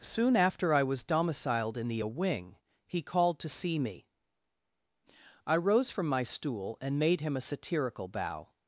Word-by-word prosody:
Soon 240 +2 +3
after 180 -4 +4
I 145 - +7
was 135 -2 -1
domiciled 135 -9 0
in 115 0 -3
the 115 -1 -2
A 110 -1 -1
wing 110 - -3 0.3
he 175 -1 -2
called 175 -1 +2
to 155 - -5
see 165 +3 -3
me. 110 -10 -4 1.4
I 160 - +4
rose 210 +9 +4
from 185 -6 -2
my 130 -3 +1
stool 115 -5 -5
and 140 +2 -1
made 165 +1 +4
him 150 -3 -2
a - - -2
satirical 135 - -3
bow. 90 - -6
145 Hz, 175 wpm, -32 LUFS, 120-175 Hz, 1.4 s, I